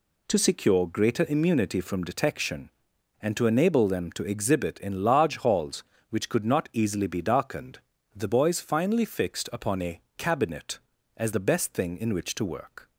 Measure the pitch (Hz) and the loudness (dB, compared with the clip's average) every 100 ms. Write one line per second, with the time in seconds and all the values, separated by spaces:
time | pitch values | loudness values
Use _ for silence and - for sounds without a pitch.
0 | _ _ - 208 - 180 - 92 90 104 | _ _ -2 2 2 2 4 4 2 2
1 | 107 120 170 147 170 156 92 95 - 98 | 2 2 0 2 2 2 2 -2 -4 -6
2 | 87 - 151 - - 73 - _ _ _ | -6 -2 -2 -2 -6 -8 -12 _ _ _
3 | _ _ 107 107 117 117 180 143 104 90 | _ _ -6 0 2 4 4 4 2 0
4 | 87 - 82 104 104 147 90 - 98 95 | -4 -6 -4 -4 0 0 0 -6 -8 -2
5 | 104 135 156 - 123 95 73 - _ _ | 2 4 2 2 2 2 0 -10 _ _
6 | _ 110 - 117 107 147 - 117 107 104 | _ -6 -2 -2 2 0 0 -2 0 0
7 | 98 90 85 123 - 76 65 - _ _ | -2 -2 2 0 0 -10 -12 -20 _ _
8 | _ 98 104 117 156 175 - 151 185 233 | _ -8 0 2 2 0 -2 -2 0 0
9 | 220 - 92 - - 117 113 95 87 90 | -2 -2 -4 -4 -8 -6 -4 -2 -4 -8
10 | _ - 170 156 95 76 - - _ _ | _ -6 -2 0 -2 -4 -12 -14 _ _
11 | _ - 110 107 101 175 - - 87 87 | _ -6 -2 0 0 0 -2 -2 -4 -4
12 | 113 92 - - 101 69 - - - | -2 -2 -4 -6 -6 -6 -12 -20 -20